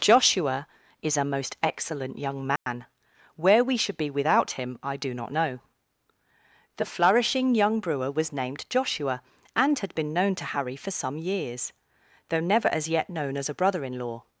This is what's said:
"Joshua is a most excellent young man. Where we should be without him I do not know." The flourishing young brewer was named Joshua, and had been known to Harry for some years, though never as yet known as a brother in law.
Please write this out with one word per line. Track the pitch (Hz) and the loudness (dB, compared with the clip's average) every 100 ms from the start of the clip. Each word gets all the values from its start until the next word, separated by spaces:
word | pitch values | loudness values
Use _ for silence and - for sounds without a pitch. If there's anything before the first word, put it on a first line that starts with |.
"Joshua | - 247 - 190 147 131 147 _ _ _ | 8 6 6 2 0 -2 -6 _ _ _
is | 156 | -2
a | 147 | 0
most | 143 139 135 - | 0 -2 -4 -2
excellent | 160 - - 147 135 135 | -4 -2 -8 -6 -6 -4
young | 139 139 | -6 -4
man. | 135 143 - 120 120 _ _ _ - | -2 -2 -2 -8 -10 _ _ _ -20
Where | - 170 220 | 0 6 6
we | 247 247 | 6 0
should | - - | -2 -2
be | 151 | -2
without | 139 143 180 - | 2 4 4 2
him | - 127 123 | -4 -6 -6
I | 143 139 | -6 -4
do | 139 | -4
not | 123 117 | -6 -4
know." | 156 156 127 _ _ _ _ _ _ _ _ _ _ _ - | -2 -2 -4 _ _ _ _ _ _ _ _ _ _ _ -8
The | 156 | -6
flourishing | - 175 220 233 262 262 | 4 6 6 2 0 2
young | 233 208 220 | 4 4 2
brewer | 180 143 131 | 0 -2 0
was | 143 160 | 0 -2
named | 139 127 139 - | -2 -4 -6 -2
Joshua, | 254 262 - 139 127 _ _ _ | -2 0 -2 -2 -4 _ _ _
and | - 277 285 | 0 2 2
had | 185 | -2
been | - 151 | -4 -2
known | 160 196 | 0 0
to | 190 151 147 | 0 -4 -4
Harry | 127 | -4
for | 135 - | -6 -8
some | - 135 151 | -4 -4 -4
years, | 165 196 135 123 - _ _ _ _ _ _ | -4 -4 -4 -6 -10 _ _ _ _ _ _
though | 165 | -2
never | 170 220 220 | 2 2 2
as | 160 151 | -2 0
yet | 160 - | 0 0
known | 175 139 139 | -4 -2 -2
as | 139 | -4
a | 135 | 0
brother | 190 185 | 0 0
in | 135 123 | -6 -6
law. | 120 117 _ _ | -6 -8 _ _